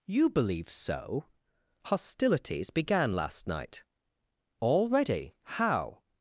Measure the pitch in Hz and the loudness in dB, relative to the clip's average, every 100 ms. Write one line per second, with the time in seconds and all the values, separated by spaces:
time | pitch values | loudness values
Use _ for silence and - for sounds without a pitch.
0 | - 214 311 165 110 85 85 - - 71 | -2 2 4 4 2 0 -2 -4 -2 -4
1 | - 123 - _ _ _ _ _ - 196 | -4 -6 -6 _ _ _ _ _ -2 -2
2 | - - 262 165 - 73 85 - 156 196 | -2 0 2 2 0 -6 -2 -4 0 2
3 | 135 92 78 - - 80 - - _ _ | 2 0 -2 -6 -6 -6 -6 -16 _ _
4 | _ _ _ _ _ _ 113 165 233 262 | _ _ _ _ _ _ 2 2 4 2
5 | 277 87 67 _ - - 226 113 73 - | 2 0 -4 _ -12 -2 0 0 -2 -12
6 | _ _ | _ _